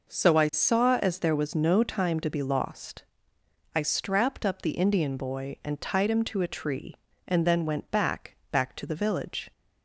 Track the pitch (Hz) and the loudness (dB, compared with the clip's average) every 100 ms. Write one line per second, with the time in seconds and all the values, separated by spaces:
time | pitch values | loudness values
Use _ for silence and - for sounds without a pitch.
0 | _ - 180 156 151 - - 226 247 254 | _ 2 4 6 2 2 2 4 4 4
1 | 185 170 165 151 151 156 160 196 233 - | 0 0 0 0 0 2 4 4 2 0
2 | 180 160 156 147 135 135 - - - - | 0 0 -2 -2 0 0 -2 -8 -16 -16
3 | _ _ _ _ _ _ _ 160 147 - | _ _ _ _ _ _ _ -4 -2 -4
4 | - 196 254 - 208 185 160 - 196 196 | -2 0 0 0 -4 -2 -4 0 2 2
5 | 147 135 131 135 135 - - 147 - 190 | 0 -2 -4 -4 -6 -8 -6 -6 -2 0
6 | 208 226 226 196 175 - - 135 - - | 2 0 0 -2 -2 -4 -4 -6 -8 -16
7 | _ _ - 175 165 170 156 151 - 214 | _ _ 0 2 4 2 0 -2 -2 0
8 | 170 - - _ _ 139 127 - 151 160 | 0 -4 -12 _ _ -2 -2 -6 -8 -2
9 | 214 170 - - - _ _ _ | 0 -2 -4 -10 -12 _ _ _